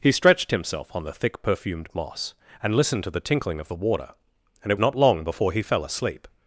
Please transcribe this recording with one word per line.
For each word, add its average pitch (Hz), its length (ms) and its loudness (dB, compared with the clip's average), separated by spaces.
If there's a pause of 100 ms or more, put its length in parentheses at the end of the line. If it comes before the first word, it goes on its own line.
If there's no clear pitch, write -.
He 139 100 6
stretched - 380 4
himself 82 460 -4
on 87 80 -4
the 76 100 -8
thick - 300 -4
perfumed 87 500 -4
moss, - 400 -8 (300)
and 107 120 0
listened 123 280 2
to 92 80 -6
the 85 80 -4
tinkling 95 400 -2
of 78 80 -10
the 90 80 -8
water, 85 340 -2 (540)
and 104 80 -2
it 101 80 2
not 113 160 2
long 120 300 4
before 90 280 0
he 107 100 -2
fell 95 220 0
asleep. - 440 -6 (180)